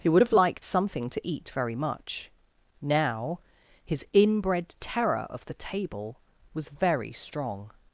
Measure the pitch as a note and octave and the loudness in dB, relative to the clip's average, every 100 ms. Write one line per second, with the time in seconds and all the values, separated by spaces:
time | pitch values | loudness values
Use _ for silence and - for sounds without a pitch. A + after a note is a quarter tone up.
0 | E3+ E3+ A#3 G#3+ F3+ - - F#3 G3+ C#3 | 6 6 8 6 4 2 0 0 0 -4
1 | A#2+ - - D3+ - - B2 A#2 D3+ - | -4 -4 -4 -6 -6 -4 -4 -2 -4 -4
2 | - - - _ _ _ _ _ C#3+ D3 | -10 -12 -14 _ _ _ _ _ 0 2
3 | D3 A2 B2+ F3+ _ _ _ _ - D3+ | 2 -2 -6 -8 _ _ _ _ -6 -6
4 | - G3+ G#3+ G#3+ F#3+ F3+ F3 - - A#3 | 4 6 6 4 0 -2 -4 -10 -4 0
5 | A3+ A2 A2 - - - - G3 F#3+ G#2 | 0 0 -4 -10 -10 -10 -6 -6 -6 -6
6 | G#2+ A#2 _ _ - D#3+ D3+ C#3+ F#3 C#3+ | -10 -12 _ _ -10 -8 -8 0 0 2
7 | A2 A#2 - D3 C3 G2 G#2 - _ | -2 -8 -6 -4 -6 -6 -12 -20 _